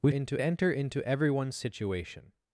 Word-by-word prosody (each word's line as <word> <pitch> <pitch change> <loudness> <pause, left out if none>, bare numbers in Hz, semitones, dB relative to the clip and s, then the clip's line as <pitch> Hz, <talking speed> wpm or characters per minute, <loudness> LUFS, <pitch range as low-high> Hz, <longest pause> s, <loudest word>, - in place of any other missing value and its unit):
We 140 - +7
into 140 -1 0
enter 170 +5 +3
into 140 0 -2
everyone's 135 0 +1
situation. 100 -7 -5
135 Hz, 140 wpm, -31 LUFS, 130-140 Hz, -, We